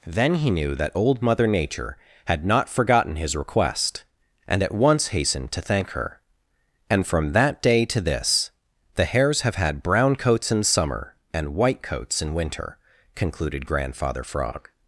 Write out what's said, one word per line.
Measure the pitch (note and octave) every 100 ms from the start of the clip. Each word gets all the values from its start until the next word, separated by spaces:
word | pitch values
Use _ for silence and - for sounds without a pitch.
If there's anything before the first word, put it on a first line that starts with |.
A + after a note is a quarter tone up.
Then | - F2 C#3
he | F3 D3+
knew | E2+ C#2+
that | C#2 D2+
Old | F2+ A#2 A#2+
Mother | A#2+ A2+ A2+
Nature | G2 D2+ - A#1+ - _ _
had | - D#2+
not | F2 A#2 -
forgotten | - A#2+ A#2+ - D#2+
his | D#2
request | D2+ C2+ A2+ D#2+ - - - _ _ _ _ -
and | F#2+
at | G2
once | G2+ C#3 D3+ -
hastened | F2 C#2+ C#2+ B1+
to | -
thank | - G2+ F#2
her. | - - - _ _ _ _ _ _ _
And | G2+ F2+
from | E2+ D2+
that | F2+ C#3+ -
day | B2+ A#2
to | A2+ A#2+
this, | D#2+ B1+ - - - _ _ _ _
the | -
Hares | E2+ A#2+ C#3 D3
have | A#2+ G2
had | D#2+ D2
brown | F2 G#2 C3+ C3+
coats | B2+ A2+ -
in | G#2+
summer | G#2 - D2+ A1+ - _ _
and | E2 D2
white | D2+ B2+ -
coats | - C2 - -
in | D#2
winter," | E2 D#2 - - - _ _ _
concluded | - F2+ - D#2 C#2 C#2
Grandfather | D2 C2+ - C#2 B1+
Frog. | - D2 A#1+ - - _